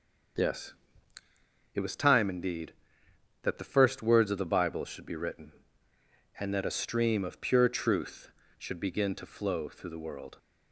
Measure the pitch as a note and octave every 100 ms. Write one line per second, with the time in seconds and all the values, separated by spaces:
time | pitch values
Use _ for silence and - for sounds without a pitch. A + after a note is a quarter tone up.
0 | _ _ _ - F2 - - - _ -
1 | _ - _ _ _ _ _ - F#2+ -
2 | D3 B2+ G2+ F2+ F2+ E2+ D#2+ _ _ _
3 | _ _ _ _ G2+ - - C#3 C3 -
4 | A2+ A#2 G2+ F#2+ F2 F#2+ F2 D#2+ D2 -
5 | D2+ D#2+ E2+ - D#2 - _ _ _ _
6 | _ _ _ - G2+ G2 F#2 - - A#2
7 | A#2 G#2+ F#2 - - B2+ B2 - - F#2+
8 | C2 - - _ _ _ - F2 F#2+ G2+
9 | G2+ F#2+ - - G2+ F2 D2 - F2+ D#2+
10 | D#2+ C#2+ C#2 - _ _ _